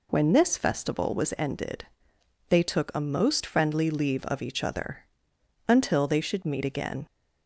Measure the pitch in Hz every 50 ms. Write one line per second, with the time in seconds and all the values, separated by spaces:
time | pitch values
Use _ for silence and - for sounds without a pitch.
0 | _ _ - 151 151 151 190 285 359 - - - - - - - - - - -
1 | 90 - - - - - - - 151 143 - - - - - - - _ _ _
2 | _ _ _ _ _ _ _ _ _ _ 180 170 170 - - 165 147 - - 156
3 | 147 147 139 - 202 285 302 - - - - 165 156 151 147 156 160 160 156 147
4 | 151 143 131 135 - - - 135 - 120 - - - - - - - - 131 -
5 | _ _ _ _ _ _ _ _ _ _ _ _ _ - 233 262 254 - 175 143
6 | 143 139 151 151 160 - - 190 - 160 143 127 - 135 - - 147 - - 131
7 | 156 _ _ _ _ _ _ _ _